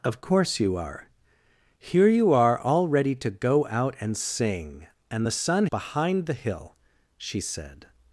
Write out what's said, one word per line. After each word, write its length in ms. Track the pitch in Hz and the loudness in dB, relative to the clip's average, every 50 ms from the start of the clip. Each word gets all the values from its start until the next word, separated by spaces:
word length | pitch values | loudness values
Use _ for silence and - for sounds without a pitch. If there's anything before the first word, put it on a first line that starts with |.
| - | -2
"Of 160 | 127 110 - | -4 -4 -4
course 400 | - - 185 190 180 - - - | -2 0 2 2 2 0 0 0
you 180 | 110 98 92 | 0 0 0
are. 300 | 90 82 73 - - - _ _ _ _ _ _ _ _ _ _ _ _ _ _ _ | -2 -6 -10 -12 -14 -18 _ _ _ _ _ _ _ _ _ _ _ _ _ _ _
Here 280 | - - - 175 196 | -12 0 2 4 6
you 260 | 214 226 233 226 196 143 | 6 6 4 4 4 6
are 240 | 123 120 120 120 | 6 6 4 4
all 300 | - - 123 147 170 180 | 2 0 2 2 2 2
ready 260 | 165 143 143 139 139 135 | 2 2 2 2 0 -2
to 140 | 131 - 120 | -2 -4 -6
go 380 | 98 - - 123 139 147 147 | -4 -2 0 2 4 2 2
out 280 | 117 110 117 127 135 - - | 2 -2 -2 -2 -2 -4 -4
and 180 | 107 110 110 | -6 -4 -4
sing 720 | - - - - - 120 107 98 87 80 73 69 71 80 - _ _ _ _ | -4 -6 -6 -2 -2 -2 -2 -2 -4 -8 -12 -14 -18 -20 -20 _ _ _ _
and 180 | 113 113 113 | -4 -2 -2
the 60 | 113 | -2
sun 360 | - - - - 175 196 214 - | -2 -2 -2 0 2 2 2 0
behind 560 | - 101 - - - 147 160 180 190 190 170 | 0 -4 -6 -4 -4 -2 0 0 0 -2 -2
the 80 | 160 139 | -4 -6
hill," 420 | - - 113 92 - - - _ _ _ _ _ _ _ _ _ | -4 -4 -6 -6 -6 -10 -18 _ _ _ _ _ _ _ _ _
she 240 | _ - - - 101 | _ -14 -6 -6 -6
said. 460 | - - - - 78 69 69 76 - _ _ _ _ _ | -6 -6 -10 -10 -12 -14 -18 -20 -20 _ _ _ _ _